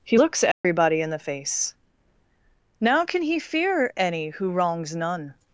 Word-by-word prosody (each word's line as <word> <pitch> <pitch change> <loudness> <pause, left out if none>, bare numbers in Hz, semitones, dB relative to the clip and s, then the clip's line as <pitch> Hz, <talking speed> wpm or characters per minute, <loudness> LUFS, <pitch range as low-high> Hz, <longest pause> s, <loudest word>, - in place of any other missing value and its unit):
He 230 - +3
looks 275 +8 +5
everybody 165 -3 +3
in 160 - -2
the 155 -1 -5
face. 140 -2 -2 1.1
Now 290 +10 +4
can 360 -1 -1
he 320 +1 0
fear 320 -3 0
any 165 -4 -1
who 190 +3 -4
wrongs 170 -3 -1
none 165 -4 -5
175 Hz, 150 wpm, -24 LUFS, -, 1.1 s, looks